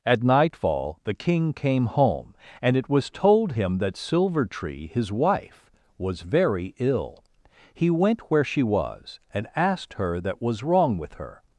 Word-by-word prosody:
At 120 -1 +3
nightfall 125 - +2
the 105 - -3
king 165 - 0
came 130 -2 +1
home, 110 - +1 0.3
and 125 +1 +3
it 130 - -1
was 140 -2 +2
told 205 -2 +4
him 95 -6 -1
that 95 -1 -2
Silver 170 -5 +1
tree, 75 -4 -9
his 110 +3 -3
wife, - - -1 0.3
was 90 -2 -5
very 90 +1 0
ill. 130 +2 -2 0.5
He 170 +1 +1
went 195 +7 +1
where 150 -2 +4
she 140 +3 0
was, 105 -4 -3
and 105 +3 -4
asked 180 +2 0
her 90 -4 -3
that 95 +4 -6
was 120 +1 -3
wrong 170 - +3
with 75 - -10
her. - - -14
125 Hz, 165 wpm, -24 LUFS, -, 0.5 s, told